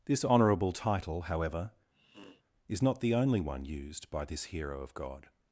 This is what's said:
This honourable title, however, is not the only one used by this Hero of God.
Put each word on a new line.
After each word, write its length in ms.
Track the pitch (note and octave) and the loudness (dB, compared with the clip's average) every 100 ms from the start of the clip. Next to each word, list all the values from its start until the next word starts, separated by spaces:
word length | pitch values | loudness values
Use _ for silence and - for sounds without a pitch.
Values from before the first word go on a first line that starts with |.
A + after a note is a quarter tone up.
This 200 | - C#3 | 0 0
honourable 460 | C3 B2 A2 G2 F#2+ | 6 8 8 6 2
title, 540 | F2 A2+ G2 F2 E2 | 0 -2 -2 -2 -6
however, 480 | F2 E2 D#2+ D#2+ F2 _ _ _ _ - G2 - _ _ - | -2 -2 -2 -4 -8 _ _ _ _ -20 -20 -20 _ _ -8
is 140 | G#2+ | 0
not 180 | C3 C3 | 0 2
the 140 | A#2+ | 0
only 260 | A#2 C3+ A2+ | 2 2 2
one 240 | D2 C2+ | 0 -6
used 460 | C#2 D2 C#2+ D2+ - | -8 -8 -10 -14 -8
by 160 | D#2 D2 | -8 -6
this 200 | D2+ - | -8 -8
Hero 360 | E2+ D2 C#2 | -6 -6 -8
of 100 | C2+ - | -10 -10
God. 320 | C2+ C2+ - _ _ | -10 -12 -18 _ _